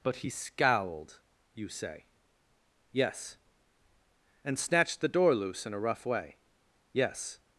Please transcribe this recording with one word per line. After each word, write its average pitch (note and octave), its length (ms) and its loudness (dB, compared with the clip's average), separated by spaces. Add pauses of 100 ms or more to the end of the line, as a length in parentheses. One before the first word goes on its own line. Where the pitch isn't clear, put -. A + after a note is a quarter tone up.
'But B2+ 140 0
he C#3 120 -6
scowled, G2 920 0 (340)
you G#2 140 -8
say?' - 380 -10 (840)
'Yes.' - 460 -2 (1040)
'And C#3 140 -4
snatched - 420 2
the D#3 80 2
door E3+ 260 6
loose G2 320 -4
in G#2+ 80 -6
a G2+ 60 -4
rough A2+ 260 -2
way?' G2+ 320 -4 (540)
'Yes.' - 480 -2 (200)